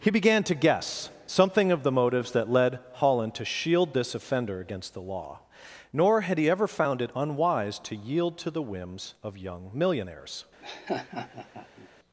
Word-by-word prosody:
He 215 - +4
began 220 -1 +5
to 180 - +1
guess 155 0 +1 0.2
something 190 +1 +4
of 170 -6 +1
the 140 - +2
motives 125 -1 +1
that 115 -2 0
led 125 0 +3
Holland 125 -4 +1
to - - -7
shield 170 +1 +1
this 125 -2 -1
offender 120 -8 -3
against 95 +1 -10
the - - -11
law, 95 -3 -10 0.5
nor 200 +10 +5
had 185 -4 -1
he 155 0 +4
ever 210 +4 +2
found 140 -8 -1
it 120 - -5
unwise 145 -6 0
to 110 - -9
yield 165 +11 -3
to 170 - -5
the 160 -1 -4
whims 95 -5 -11
of 105 -2 -11
young 95 -1 -12
millionaires. 145 - -3
135 Hz, 165 wpm, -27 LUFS, 110-170 Hz, 0.5 s, began